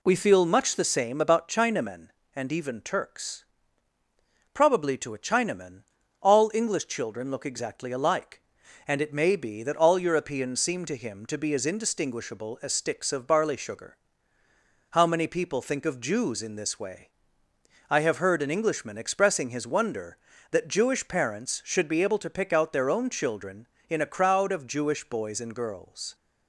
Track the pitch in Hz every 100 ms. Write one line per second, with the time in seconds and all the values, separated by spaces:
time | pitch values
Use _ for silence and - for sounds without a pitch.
0 | - 180 208 196 175 220 - - 165 -
1 | 117 139 156 165 - 220 233 202 110 87
2 | 82 _ _ - 131 160 143 113 - 196
3 | - - - - _ _ _ _ _ _
4 | _ _ _ _ _ - 294 233 143 131
5 | 123 107 - 233 220 98 90 95 _ _
6 | _ _ 196 208 220 214 233 180 - -
7 | 113 107 135 131 143 117 117 - 127 127
8 | 151 180 - - _ _ - - - 143
9 | 151 143 170 196 123 107 117 151 165 185
10 | 175 156 - 139 127 123 - 180 165 131
11 | 117 98 110 151 151 143 135 214 214 -
12 | 143 117 - 101 107 123 139 - - -
13 | - 143 123 156 156 131 - 101 90 _
14 | _ _ _ _ _ _ _ _ _ 170
15 | 170 165 160 175 175 131 - 143 156 127
16 | 117 214 196 110 110 107 104 - 98 92
17 | - _ _ _ _ _ _ _ _ 147
18 | 160 147 185 165 143 180 226 - 110 104
19 | 113 - 202 - 131 120 117 170 226 110
20 | 85 - _ - _ 170 156 180 247 262
21 | - 180 131 104 127 - - - 156 160
22 | 196 208 165 - 190 160 156 143 131 196
23 | 254 - 139 104 95 98 120 _ _ 160
24 | 147 - 185 190 196 185 127 143 147 147
25 | - 117 107 107 117 110 117 92 85 -
26 | - - _ _